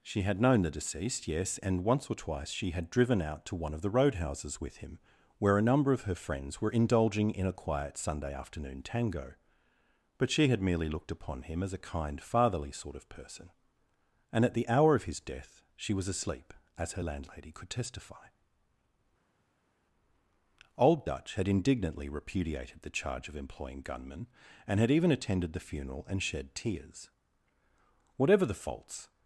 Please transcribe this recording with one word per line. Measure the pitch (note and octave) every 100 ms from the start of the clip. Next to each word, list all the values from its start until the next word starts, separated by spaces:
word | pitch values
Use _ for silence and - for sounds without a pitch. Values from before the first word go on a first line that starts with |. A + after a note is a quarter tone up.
She | - G#2+
had | F#2+ F#2+
known | B2+ B2
the | E2+
deceased, | D2 - - G#2+ - -
yes, | D#2+ F#2+ -
and | G2 F2+
once | G2 C3+ -
or |
twice | A2+ - C#2+ C#2+
she | - F#2+
had | E2 E2
driven | B2 B2 A2
out | D#2 D2+
to | -
one | F2+ D#2
of | D#2
the | G2
roadhouses | A#2 C#3+ F2+ D#2 - D2 -
with | C#2 -
him, | - - _ _ _ _
where | G2+ G2+
a |
number | A2 C#3 C#3
of | B2+
her | G2
friends | F2 - C#2 C#2 -
were | A2
indulging | A2+ A#2 A#2 A2+ G2+ G#2+
in | G2+ F#2
a |
quiet | F2 - D2 C#2+ -
Sunday | - D2+ C#2+
afternoon | C2+ C2+ - C#2 C2+
tango, | - A#2 A#2 D2 C2 - _ _ _ _ _ _ _ _
but | B2+
she | - D3
had | A2
merely | F#2+ E2+ D#2+
looked | D2+ -
upon | E2 - C2
him | D2 E2
as | F#2+
a | F#2
kind | - F2 D2+ C#2+
fatherly | - A#2 A#2+ F2 C#2+
sort | - D2 C#2+
of | _
person; | - - - E2+ _ _ _ _ _ _ _ _
and | A#2 A#2+
at |
the | A#2 A#2
hour | A#2+ D#3 C#3
of |
his | - C#2+
death | - C2 - - _ -
she | -
was | F#2+ F#2
asleep, | F#2 - C2 _ - _ -
as | E2
her | -
landlady | F2 C#2+ C2 - D#2+
could | - -
testify. | - A#2+ - - - - _ _ _ _ _ _ _ _ _ _ _ _ _ _ _ _ _ _ _ _ _ _ _ - -
Old | C3 E3
Dutch | - C2+ - -
had | F#2+
indignantly | G2 C3 B2+ E2+ D2 C#2+
repudiated | D2 - F#2+ E2 C#2 C2 -
the | D2
charge | - D2 B1+ C2+
of | D2
employing | C#2 - C#2 C2+
gunmen, | C2 B1+ C2 D2 A#2+ _ - - -
and | G2+
had | A#2
even | D3+ F3
attended | C3+ - F#2 F2
the | E2+
funeral | - D2+ C2+ C2+ -
and | F#2+
shed | - D2+ C2+ -
tears. | A#2+ F2+ - - - _ _ _ _ _ _ _ _ _ _ -
Whatever | C#3 G3+
the | D#3+
faults | F#2 - A1+ - - - _